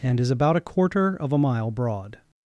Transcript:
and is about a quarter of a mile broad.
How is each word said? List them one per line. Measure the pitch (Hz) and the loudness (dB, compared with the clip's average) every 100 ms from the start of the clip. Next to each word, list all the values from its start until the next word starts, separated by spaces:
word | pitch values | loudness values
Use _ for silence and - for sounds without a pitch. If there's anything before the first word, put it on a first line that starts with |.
and | 127 123 | 0 0
is | 123 | 0
about | 127 147 | 2 2
a | 170 | 0
quarter | - - 185 196 190 | 0 0 2 2 0
of | 190 139 | -2 -2
a | 147 | 2
mile | 139 117 113 | 2 0 -2
broad. | 110 120 101 98 - _ _ | -2 -4 -4 -10 -20 _ _